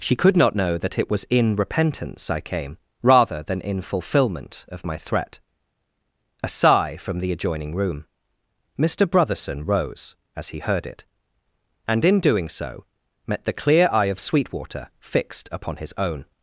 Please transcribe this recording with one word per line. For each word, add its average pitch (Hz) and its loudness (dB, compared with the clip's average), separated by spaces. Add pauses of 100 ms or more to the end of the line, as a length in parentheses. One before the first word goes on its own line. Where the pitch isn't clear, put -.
She - 0
could 185 4
not 120 4
know 87 0
that - -2
it - -2
was 104 -2
in 117 4
repentance 101 -2
I 80 -2
came 76 -6 (260)
rather 120 4
than 92 -2
in 95 -4
fulfilment 92 -2
of 90 -10
my 80 -4
threat." - -4 (1040)
A - -4
sigh 92 2
from 90 -4
the 90 -2
adjoining 80 -4
room. 87 -2 (720)
Mister 165 2
Brotherson 104 0
rose, 87 -2 (220)
as 76 -4
he 78 -8
heard 95 -2
it, - -14 (840)
and 113 2
in 190 6
doing 104 2
so 62 -6 (420)
met - -4
the - -4
clear 165 4
eye 104 2
of 98 -2
Sweetwater 73 -2 (120)
fixed - -4
upon 82 -6
his - -6
own. 82 -2 (180)